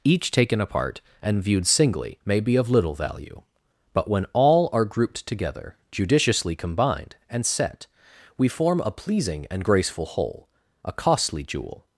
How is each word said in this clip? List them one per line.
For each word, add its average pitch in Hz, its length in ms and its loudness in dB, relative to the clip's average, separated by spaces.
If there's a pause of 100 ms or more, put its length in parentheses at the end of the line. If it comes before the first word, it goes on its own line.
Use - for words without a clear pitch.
Each 175 280 2
taken 120 280 2
apart 67 420 -4 (200)
and 104 220 0
viewed 95 240 2
singly 107 580 0
may 101 160 2
be 120 160 2
of 123 140 0
little 87 240 4
value; - 480 -8 (500)
but - 160 0
when 98 240 2
all 156 400 4
are 113 120 2
grouped - 420 -2
together, - 500 -8 (140)
judiciously 101 640 2
combined, 85 640 -4 (120)
and 120 160 -6
set - 420 -4 (500)
we 127 100 4
form 170 340 2
a - 120 -2
pleasing 98 580 -4
and 92 140 -4
graceful 92 420 2
whole, - 420 -4 (360)
a - 80 -6
costly - 500 0
jewel. 58 420 -10 (120)